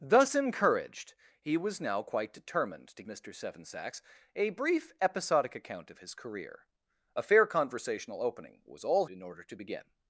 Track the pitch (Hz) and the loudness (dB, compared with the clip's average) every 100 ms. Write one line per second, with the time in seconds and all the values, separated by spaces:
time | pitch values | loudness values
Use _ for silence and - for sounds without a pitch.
0 | 139 226 269 285 277 - 196 104 65 - | 8 8 8 4 0 4 4 4 0 -12
1 | - _ _ _ 151 160 202 196 135 101 | -18 _ _ _ -2 0 0 -4 -2 -2
2 | 110 113 110 - - 170 120 76 64 - | -2 -4 -4 -10 -4 -2 -2 -6 -16 -16
3 | 98 101 104 - 101 82 82 82 98 - | -12 -12 -14 -10 -10 -10 -14 -10 -10 -12
4 | _ - _ - 208 190 294 330 - _ | _ -20 _ -4 -4 -2 0 0 -2 _
5 | 190 190 - 156 123 110 - 92 - - | 0 0 2 2 2 -6 -10 -12 -12 -18
6 | 92 - 123 104 73 - _ _ _ _ | -16 -14 -10 -10 -10 -14 _ _ _ _
7 | _ - - 214 214 170 139 120 - 107 | _ -6 6 6 6 2 0 -4 -4 -6
8 | - 92 120 - 71 50 - 71 110 185 | -6 -2 -2 -4 -18 -20 -20 -10 0 2
9 | 170 92 90 85 87 101 101 95 - _ | 2 -6 -12 -14 -16 -14 -10 -10 -12 _